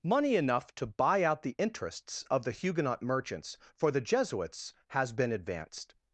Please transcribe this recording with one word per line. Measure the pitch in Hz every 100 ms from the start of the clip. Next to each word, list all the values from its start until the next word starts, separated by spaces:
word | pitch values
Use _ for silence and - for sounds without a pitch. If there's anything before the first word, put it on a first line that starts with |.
Money | 165 254 294
enough | 214 135 123 -
to | - 120
buy | - 135 196
out | 165 151
the | 139 -
interests | 214 - 85 - - - -
of | 131
the | 123
Huguenot | - 180 170 143 117
merchants | 123 131 - 87 - - -
for | _ 156
the | 139
Jesuits | 123 240 240 104 87 - - _ _
has | 135 131
been | 117 123
advanced. | 110 85 87 80 - - _ _